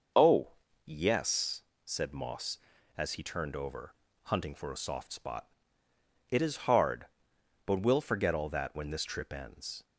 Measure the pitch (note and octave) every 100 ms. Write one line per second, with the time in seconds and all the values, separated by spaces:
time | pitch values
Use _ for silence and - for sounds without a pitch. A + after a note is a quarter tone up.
0 | _ A#2 D#3+ G2+ - - _ _ - D2+
1 | F2+ A2 - - - - _ _ - -
2 | C#2+ C#2 B1 A#1+ - - _ _ _ -
3 | D2+ - - F2 D2+ C#2+ C#2+ B1+ D2 _
4 | _ _ - G2+ D#2 C#2+ D2 C2 - C2+
5 | - - C2 A#1 _ _ _ _ _ _
6 | _ _ _ B2+ D#3 - - A#2 D2 A#1+
7 | - _ _ _ _ _ - G2 A2 C#3
8 | - G#2 F#2+ D#2+ D2+ D2 C#2 D2+ D2 D#2
9 | - - C#2+ C#2 C2 - - - _